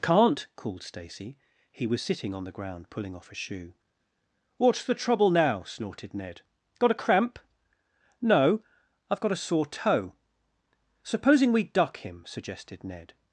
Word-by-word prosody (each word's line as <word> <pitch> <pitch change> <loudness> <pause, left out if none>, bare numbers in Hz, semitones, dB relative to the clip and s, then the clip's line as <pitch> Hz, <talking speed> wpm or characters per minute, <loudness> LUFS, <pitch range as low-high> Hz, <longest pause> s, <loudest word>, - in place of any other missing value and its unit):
"Can't," 185 -1 +4
called 100 -6 -9
Stacy. 100 +9 -13 0.3
He 120 - -5
was 120 +1 -1
sitting 115 - -4
on 95 -1 -8
the 95 - -11
ground 95 -3 -11
pulling 100 -4 -9
off 85 - -19
a - - -18
shoe. 90 -3 -9 0.8
"What's 245 -1 +3
the 245 - 0
trouble 230 -5 +3
now?" 150 - +3
snorted - - -11
Ned. 95 -3 -10 0.4
"Got 245 -1 +5
a - - +3
cramp?" 240 +2 +2 0.8
"No; 215 - +4 0.5
I've - - -1
got 215 -3 0
a - - -1
sore 160 -3 -1
toe." - - -1 0.9
"Supposing 265 +2 +4
we 225 -2 +3
duck 180 -4 0
him," 85 -1 -14
suggested - - -12
Ned. 90 -3 -13
145 Hz, 155 wpm, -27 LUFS, -, 0.9 s, Got